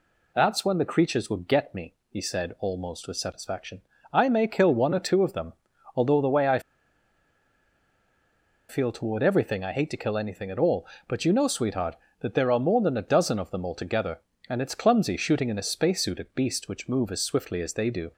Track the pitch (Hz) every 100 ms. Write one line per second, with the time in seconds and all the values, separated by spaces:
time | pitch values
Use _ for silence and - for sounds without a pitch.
0 | _ _ _ 123 180 - 196 185 147 -
1 | 165 123 - 98 87 139 - 98 82 _
2 | _ 101 - 95 87 - 101 92 90 82
3 | - 90 98 - - 95 - 98 _ _
4 | _ 156 262 226 220 - 190 113 139 180
5 | - 196 185 - 80 - _ _ - -
6 | 123 147 135 143 139 127 - _ _ _
7 | _ _ _ _ _ _ _ _ _ _
8 | _ _ _ _ _ _ _ - 123 -
9 | 113 110 151 190 113 101 95 - - -
10 | 113 107 107 101 95 95 170 101 - -
11 | - 120 160 220 285 - 110 95 85 -
12 | _ _ 120 - 127 120 139 240 190 120
13 | 95 151 170 110 90 92 90 82 90 110
14 | 98 82 _ _ - 123 135 - 220 240
15 | 156 87 - 151 123 101 - - 160 185
16 | - 90 87 - 131 - - 98 - 127
17 | 107 90 - 139 - 90 82 - 110 101
18 | 82